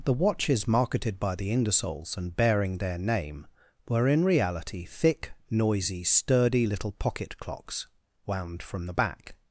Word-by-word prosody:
The 135 Hz, -, +2 dB
"watches" 145 Hz, -, +1 dB
marketed 115 Hz, -3 st, +1 dB
by 95 Hz, -2 st, -2 dB
the 100 Hz, +2 st, -5 dB
Ingersolls 100 Hz, -, +1 dB
and 90 Hz, -2 st, -7 dB
bearing 100 Hz, -5 st, +2 dB
their 90 Hz, -2 st, -3 dB
name 85 Hz, -8 st, -3 dB, 0.4 s
were 120 Hz, +1 st, +2 dB
in 150 Hz, +4 st, +4 dB
reality 90 Hz, -, 0 dB
thick, 160 Hz, -, 0 dB, 0.2 s
noisy, 100 Hz, -5 st, 0 dB
sturdy 120 Hz, +5 st, +5 dB
little 105 Hz, -2 st, -3 dB
pocket -, -, -5 dB
clocks, -, -, -8 dB, 0.4 s
wound 90 Hz, -3 st, -6 dB
from 90 Hz, -3 st, -8 dB
the 90 Hz, -, -8 dB
back. -, -, -2 dB
100 Hz, 145 wpm, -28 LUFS, 90-120 Hz, 0.4 s, sturdy